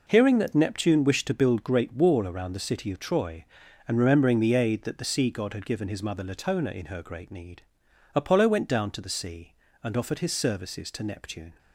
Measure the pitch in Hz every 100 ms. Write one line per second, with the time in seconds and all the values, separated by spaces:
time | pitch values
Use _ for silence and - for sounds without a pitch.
0 | _ 214 262 247 185 147 156 - 170 156
1 | 139 131 - 120 131 117 - 127 117 120
2 | 180 135 95 90 92 95 - 120 107 92
3 | - 175 87 80 - - - - - 117
4 | 123 143 131 120 113 123 117 110 - -
5 | 117 - 127 117 104 107 - 110 101 101
6 | 104 98 92 95 - 190 123 95 80 92
7 | - 85 90 92 87 87 _ _ _ _
8 | _ 147 - 190 226 208 160 120 104 -
9 | 95 - 92 85 85 _ _ _ 117 113
10 | - 151 170 - 135 98 92 - - -
11 | 107 - - - 82 - _